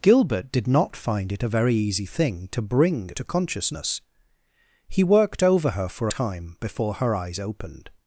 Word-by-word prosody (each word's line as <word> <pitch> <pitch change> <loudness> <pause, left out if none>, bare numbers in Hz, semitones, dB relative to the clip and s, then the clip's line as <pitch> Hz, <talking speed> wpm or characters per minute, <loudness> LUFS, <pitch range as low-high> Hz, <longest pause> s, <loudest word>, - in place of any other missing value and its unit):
Gilbert 215 - +5
did 130 -1 -1
not 145 +7 +3
find 100 -4 -3
it 100 +2 -5
a - - +1
very 115 +2 +2
easy 105 -2 0
thing 95 - -2
to 120 - -4
bring 125 - +1
To 130 - -6
consciousness. 175 +3 -2 0.9
He 190 - +2
worked 205 0 +4
over 185 -7 +4
her 95 -2 -4
for 110 +2 -4
time 90 -8 -4
before 110 -1 -4
her 120 -2 0
eyes 90 -1 -5
opened. 100 +1 -10
115 Hz, 170 wpm, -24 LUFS, 100-155 Hz, 0.9 s, Gilbert